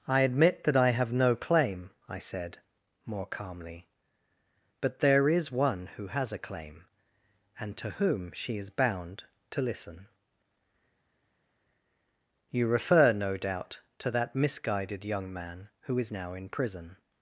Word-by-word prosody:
"I 135 0 +4
admit 140 +7 +5
that 150 - +2
I 125 -1 +7
have 120 -1 0
no 125 -1 +5
claim," 105 - +1 0.2
I - - -6
said, 85 -2 -7 0.5
more 100 -3 -6
calmly. 85 -3 -10 0.9
"But - - -2
there 140 0 +6
is 165 -3 +2
one 125 -8 0
who 100 - -8
has 130 +4 -3
a - - -6
claim, 75 -1 -11 0.7
and 105 -2 -8
to - - -6
whom 100 - -1
she 115 +7 -5
is 100 -1 -9
bound 95 -5 -1 0.3
to 140 - -2
listen." 100 -7 -6 2.4
"You 120 -1 +1
refer, 120 +3 +7
no 100 -2 -3
doubt, 95 -1 -5 0.2
to 125 - -2
that 120 +1 -1
misguided 105 -8 -1
young 100 -3 -4
man 90 +3 -11
who 125 - -2
is 115 -3 -2
now 90 -3 -7
in 95 +1 -10
prison." 95 -9 -5
105 Hz, 145 wpm, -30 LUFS, 95-130 Hz, 2.4 s, I